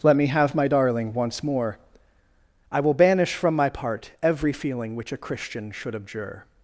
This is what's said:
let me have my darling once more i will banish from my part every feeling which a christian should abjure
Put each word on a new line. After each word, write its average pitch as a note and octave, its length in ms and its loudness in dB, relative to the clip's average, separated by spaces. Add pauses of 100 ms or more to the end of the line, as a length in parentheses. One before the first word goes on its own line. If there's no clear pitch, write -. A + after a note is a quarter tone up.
let D3+ 120 8
me C#3+ 120 2
have D3 280 2
my C#3+ 120 2
darling B2 460 2
once A#2 300 -4
more B2+ 340 -2 (920)
i C#3 80 0
will D3 140 2
banish F3+ 420 4
from E3 200 0
my C#3+ 140 2
part - 420 -6 (120)
every D3+ 300 2
feeling A#2+ 440 -6
which A#2 160 -8
a C3+ 60 -8
christian A2+ 540 -10
should A#2 220 -8
abjure G#2 520 -10 (180)